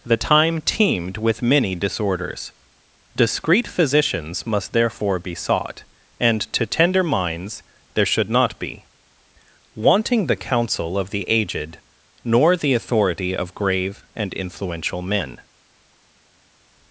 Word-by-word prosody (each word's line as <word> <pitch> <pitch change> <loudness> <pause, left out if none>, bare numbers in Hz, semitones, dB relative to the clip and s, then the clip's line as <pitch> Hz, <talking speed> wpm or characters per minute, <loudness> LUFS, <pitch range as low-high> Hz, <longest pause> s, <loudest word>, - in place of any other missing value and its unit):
The 115 -1 +2
time 155 +6 +3
teemed 100 - +1
with 115 +2 -1
many 120 -6 +3
disorders; 95 0 -3 0.6
discreet 165 - +2
physicians 135 - 0
must 105 -3 -2
therefore 110 -5 +1
be 85 0 -8
sought, - - -3 0.4
and 115 -3 +3
to 115 - +2
tender 180 +8 +3
minds 95 - -3 0.3
there - - +2
should - - +1
not - - +2
be - - -9 0.9
wanting 215 - +3
the - - +1
counsel 115 -8 -2
of 95 0 -3
the 100 -1 -3
aged 105 -8 -1 0.5
nor 130 +10 +4
the 145 -5 +1
authority 100 -6 0
of 90 0 -5
grave 95 0 -2
and 105 -5 -4
influential 90 -2 -5
men. 90 -10 -3
105 Hz, 120 wpm, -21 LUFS, 95-130 Hz, 0.9 s, nor